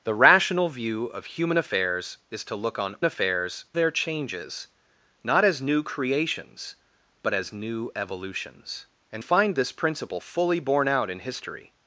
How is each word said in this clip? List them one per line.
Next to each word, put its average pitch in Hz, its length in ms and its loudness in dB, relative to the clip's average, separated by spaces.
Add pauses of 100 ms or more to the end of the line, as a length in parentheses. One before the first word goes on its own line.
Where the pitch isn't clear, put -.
The 110 120 0
rational 175 520 8
view 117 380 -2
of 101 200 -10
human 170 320 0
affairs 92 600 0 (140)
is 110 140 -8
to 117 100 -6
look 110 240 -4
on 98 260 -2
affairs 92 680 0
their 165 180 0
changes, 127 760 -6 (560)
not 151 200 4
as 170 160 4
new 147 220 2
Creations, 143 960 -4 (480)
but 107 100 2
as 95 180 -2
new 113 440 -6
Evolutions. 95 920 -8 (240)
And 110 140 -10
find 185 380 4
this 127 160 0
principle 143 480 -4
fully 175 400 0
borne 139 260 2
out 127 240 2
in 92 80 -6
history. - 540 -10 (140)